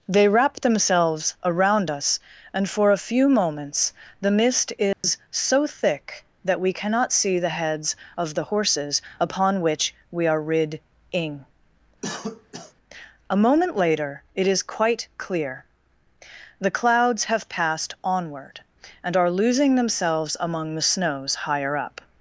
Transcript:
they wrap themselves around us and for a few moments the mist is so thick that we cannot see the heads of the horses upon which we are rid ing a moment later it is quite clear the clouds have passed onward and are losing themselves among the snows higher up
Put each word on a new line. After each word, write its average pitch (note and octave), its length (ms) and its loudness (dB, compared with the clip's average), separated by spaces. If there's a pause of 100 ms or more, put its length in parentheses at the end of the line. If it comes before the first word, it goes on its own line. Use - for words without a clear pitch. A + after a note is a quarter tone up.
they G3+ 180 6
wrap A#3 340 2
themselves F3 800 2
around F#3 480 0
us C#3+ 300 -4 (340)
and G3 160 -2
for G#3 200 2
a G3 160 2
few B3+ 220 2
moments D3+ 640 0 (300)
the G3+ 100 2
mist A#3 460 2
is G3 400 -2 (120)
so C#4+ 360 0
thick - 580 -4 (180)
that F3+ 200 0
we F#3 100 2
cannot A3+ 400 -2
see F#3 260 0
the E3+ 140 0
heads D#3 460 -4 (180)
of D#3+ 180 -4
the D#3 100 -2
horses D3 580 -2 (180)
upon F#3+ 440 0
which D#3 320 0 (160)
we E3+ 160 0
are D#3 120 2
rid D#3 440 -2 (300)
ing D3+ 340 -4 (1800)
a F#3+ 60 2
moment C#4+ 380 4
later D3+ 480 0 (120)
it F#3 120 0
is F#3+ 140 2
quite - 560 -2
clear C#3 480 -6 (920)
the F#3+ 180 -2
clouds A#3+ 480 2
have A3 240 -2
passed D#3+ 460 -2 (100)
onward E3 580 -4 (400)
and F3+ 140 -2
are F3 140 4
losing B3 460 4
themselves E3 600 0
among D#3+ 360 -4
the D#3 100 -2
snows C#3+ 500 -2
higher C#3+ 400 -2
up - 280 -6 (180)